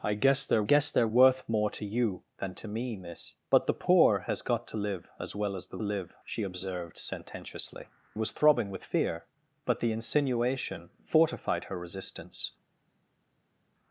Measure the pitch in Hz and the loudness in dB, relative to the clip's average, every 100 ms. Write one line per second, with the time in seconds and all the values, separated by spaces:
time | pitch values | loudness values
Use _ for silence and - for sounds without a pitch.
0 | 107 104 131 139 - 113 107 143 - 131 | -2 2 4 4 2 0 4 2 4 2
1 | 113 113 131 127 - 110 104 - 104 113 | 2 6 6 6 -2 0 0 -2 -4 0
2 | 117 90 _ _ 95 92 107 107 127 101 | 0 -2 _ _ -6 -6 -6 -4 -4 -6
3 | 90 85 - _ _ 185 - 123 - 185 | -6 -4 -6 _ _ 2 4 -2 2 6
4 | 135 98 - 104 - 117 - 110 101 92 | 6 4 0 -4 0 -2 -2 -4 -2 -4
5 | - _ 107 104 104 98 - 95 101 101 | -8 _ -8 -2 -2 -4 -8 -4 -2 -2
6 | 87 - - - 98 90 95 90 85 - | -6 -14 -8 -4 -4 -4 -4 -4 -6 -6
7 | - 90 - 92 85 - - - - _ | -4 -4 -8 -10 -8 -8 -6 -8 -14 _
8 | _ 107 110 - 151 131 101 95 - 170 | _ -4 -4 4 4 4 -2 -6 -2 0
9 | 110 82 _ _ _ _ - 117 117 113 | 0 -4 _ _ _ _ -4 0 0 0
10 | - 151 143 120 123 131 - 87 87 _ | 2 2 0 0 0 -2 -6 -10 -12 _
11 | _ 160 160 - - 87 - 92 87 95 | _ 2 2 0 -2 -2 -4 -8 -4 -4
12 | - - 87 - - _ _ _ _ _ | -4 -6 -8 -6 -6 _ _ _ _ _
13 | _ _ _ _ _ _ _ _ _ | _ _ _ _ _ _ _ _ _